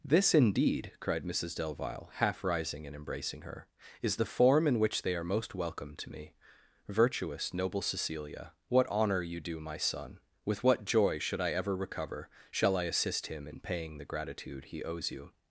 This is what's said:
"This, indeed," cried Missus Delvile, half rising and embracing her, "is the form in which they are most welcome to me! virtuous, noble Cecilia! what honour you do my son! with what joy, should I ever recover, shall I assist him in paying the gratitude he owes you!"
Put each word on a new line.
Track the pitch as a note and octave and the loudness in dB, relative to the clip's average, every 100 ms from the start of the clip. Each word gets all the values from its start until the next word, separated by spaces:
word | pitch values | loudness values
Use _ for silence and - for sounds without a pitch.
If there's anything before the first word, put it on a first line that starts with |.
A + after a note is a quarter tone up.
"This, | C3 D3 - | 4 4 6
indeed," | D#3 A#2 A#2 C#3+ C#2+ - - | 6 6 6 2 2 -4 -6
cried | - E2 | -2 -2
Missus | E2+ F2+ E2+ | -2 -4 -4
Delvile, | - D#2+ C#2+ C2 A2+ - | -4 -4 -4 -6 -6 -10
half | - G#2+ - | 0 0 0
rising | F#2+ E2 D#2+ D#2+ D2+ | 0 0 -2 -6 -8
and | |
embracing | D2 D2+ C#2+ - D2 | -8 -6 -6 -6 -8
her, | - - - _ - - | -10 -10 -14 _ -20 -4
"is | A2+ | -2
the | - | 0
form | G#2+ - B2+ D3 | -2 6 6 8
in | D#3+ A#2 | 4 4
which | G#2+ - | 2 2
they | F#2 | -2
are | F2 | -2
most | E2+ G#2 A2+ | 0 -2 -2
welcome | F#2 E2+ - D2+ D2 | -4 -4 -4 -10 -10
to | - | -10
me! | D#2 D#2+ _ - - _ _ - | -10 -12 _ -20 -20 _ _ -4
virtuous, | G2+ B2 - E2+ D#2 - | 4 4 2 -4 -4 -4
noble | F2+ F#2 G2 | -2 -2 -2
Cecilia! | - - - D#2 D2 - - _ _ | -2 -4 -4 -6 -6 -10 -12 _ _
what | B2+ B2+ | 2 4
honour | G#2 G#2+ F#2 | 2 2 2
you | F2 E2+ | 0 -4
do | D#2+ D#2+ | -4 -6
my | D#2 D2+ | -6 -4
son! | - D2 C2 - _ _ | -4 -4 -8 -14 _ _
with | - G#2 | -2 2
what | B2+ B2 | 4 4
joy, | G2+ A2+ G2 D#2 | 2 4 4 2
should | - F#2 | -2 -2
I | F2 | 0
ever | E2 F#2+ | 0 0
recover, | F#2 F#2+ - D#2 D2 - - - | -2 -2 -4 -4 -6 -10 -18 -10
shall | - G2 | 2 2
I | F#2 | 2
assist | F2 - G2+ - - | 0 0 0 -2 -6
him | D#2 D2 | -8 -8
in | D2 | -10
paying | - F2 D#2+ D2+ | -6 -4 -4 -8
the | |
gratitude | C#2+ D#2 D2+ C#2 C#2+ C#2 | -6 -6 -6 -8 -8 -10
he | - D#2+ | -8 -6
owes | - E2+ - | -4 -4 -6
you!" | C2+ C#2+ _ _ | -8 -12 _ _